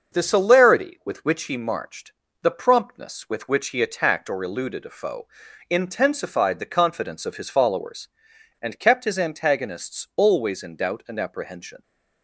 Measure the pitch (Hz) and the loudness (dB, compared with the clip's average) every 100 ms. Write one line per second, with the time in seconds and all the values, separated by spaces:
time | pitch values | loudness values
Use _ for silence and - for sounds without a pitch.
0 | _ 175 170 202 196 254 247 139 - - | _ -4 2 0 6 8 10 6 0 -10
1 | - - 147 160 - 127 117 90 - - | -10 -4 -2 -2 -4 -6 -4 -4 -6 -18
2 | - _ _ _ 165 - - 247 202 - | -20 _ _ _ -2 2 4 4 2 -16
3 | - - - 107 - 135 - 127 113 - | -16 -14 -8 -10 -2 -2 -2 -2 -2 0
4 | 147 87 - 95 90 110 131 95 - - | 0 0 -4 -6 -6 -6 -6 -8 -12 -10
5 | 73 55 - - - - _ 175 185 - | -10 -10 -14 -20 -20 -20 _ -4 -2 0
6 | 277 294 175 131 98 90 - - 170 160 | 0 0 -4 0 0 0 -4 0 0 0
7 | 92 80 - - - 139 120 92 82 - | -10 -8 -10 -8 -2 0 2 0 -8 -14
8 | - _ _ _ _ _ 117 - 220 254 | -18 _ _ _ _ _ -10 0 2 2
9 | 233 185 165 156 156 139 120 85 - - | 0 -4 -4 -2 0 0 -2 -10 -10 -12
10 | - - 208 170 110 92 90 80 92 110 | -8 2 4 4 0 -4 -10 -4 -4 -4
11 | - 107 92 95 80 90 - - _ _ | -8 -6 -6 -6 -10 -12 -14 -20 _ _
12 | _ _ | _ _